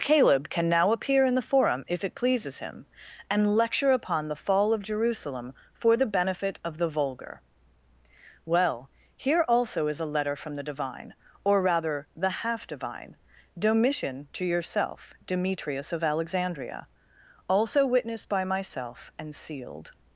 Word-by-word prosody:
Caleb 260 - +5
can 170 0 0
now 170 +3 +4
appear 270 +3 +3
in 255 - +2
the 255 -3 0
Forum, 260 - +2
if 175 +1 -3
it 195 - -3
pleases 250 -2 +1
him, - - -10 0.4
and 210 +1 +3
lecture 230 +5 +3
upon 155 -11 0
the 150 - -3
fall 200 +7 +2
of 220 - -1
Jerusalem 200 - -2 0.2
for 230 -1 +4
the 265 +3 +2
benefit 190 -1 -1
of 170 -1 -6
the 170 - +2
vulgar. 145 -5 -4 1.0
Well, 165 -7 +1 0.3
here 315 +5 +2
also 240 -8 +2
is 150 0 0
a 160 -2 -3
letter 145 -1 0
from 145 +1 -9
the 140 -1 -7
divine, 140 -3 -7 0.3
or 200 0 +4
rather 160 -5 0
the 190 +4 0
half 230 +3 -3
divine, - - -9 0.4
Domitian 215 - +1
to 180 - -3
yourself, 175 +4 -2
Demetrius 180 -6 -2
of 165 0 -3
Alexandria, 165 +1 -2 0.6
also 220 +9 +4
witnessed 235 -4 0
by 195 -2 0
myself 185 -11 -3
and 155 -1 -6
sealed. 125 - -5
185 Hz, 150 wpm, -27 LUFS, 150-225 Hz, 1.0 s, Caleb